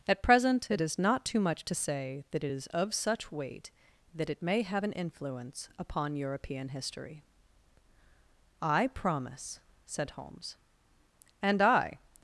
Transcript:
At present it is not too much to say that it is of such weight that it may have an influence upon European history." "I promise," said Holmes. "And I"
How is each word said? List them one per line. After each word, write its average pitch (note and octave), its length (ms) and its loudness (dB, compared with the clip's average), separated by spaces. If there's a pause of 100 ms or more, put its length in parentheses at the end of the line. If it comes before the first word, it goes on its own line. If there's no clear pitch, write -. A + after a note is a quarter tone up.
At G3 160 2
present B3 480 6
it G3+ 100 2
is D#3+ 160 0
not G3+ 280 2
too - 140 2
much F3 260 0
to F3 100 -2
say C#3 560 -4
that D3+ 120 -2
it C#3+ 80 -2
is C3+ 180 -4
of F#3+ 280 0
such - 380 -2
weight C#3+ 380 -8 (440)
that D#3+ 140 -2
it - 140 -4
may G3+ 200 2
have G3 220 -2
an G#3 100 -2
influence C#3 760 -8 (100)
upon D3 360 -2
European C#3 540 -4
history." C3+ 560 -10 (1400)
"I D#3+ 280 4
promise," C3+ 720 -4 (260)
said C#3+ 240 -4
Holmes. - 460 -14 (840)
"And G3 220 4
I" G3+ 380 4 (240)